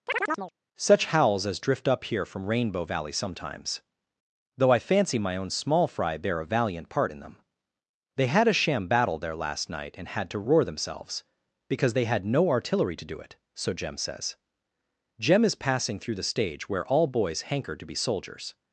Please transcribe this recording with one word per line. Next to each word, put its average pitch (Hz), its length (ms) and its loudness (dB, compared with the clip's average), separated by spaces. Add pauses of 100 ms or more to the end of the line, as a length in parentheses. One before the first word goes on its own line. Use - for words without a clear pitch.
(760)
Such - 300 6
howls 107 380 4
as 95 140 -2
drift - 280 0
up 131 180 2
here 98 200 0
from 95 220 -8
Rainbow 104 380 0
Valley 78 280 -4
sometimes! - 680 -8 (760)
Though 127 140 6
I 120 80 8
fancy 185 400 2
my 95 160 0
own 92 160 -4
small 156 360 2
fry 82 300 -2
bear 85 220 -2
a 80 80 -6
valiant 101 420 0
part 113 240 0
in 73 100 -14
them. 78 160 -16 (800)
They 131 100 2
had 202 200 4
a 214 60 4
sham 120 340 0
battle 107 320 2
there 80 180 -4
last 76 320 -6
night 73 280 -8
and 90 120 -12
had 98 220 -6
to 107 80 -4
'roar' 131 260 4
themselves, - 580 -8 (460)
because 127 240 0
they 123 120 2
had 107 200 0
no 143 240 2
artillery 120 480 0
to - 80 -12
do 78 140 -10
it, - 180 -18 (180)
so - 180 -4
Jem 78 240 -6
says. - 400 -8 (840)
Jem 165 240 6
is 202 120 2
passing 123 440 -2
through 113 160 -4
the 92 80 -4
stage 87 460 -2
where 92 180 -2
all 156 200 2
boys 107 360 -2
hanker 135 320 -4
to 82 120 -12
be 76 80 -12
soldiers." - 600 -6 (180)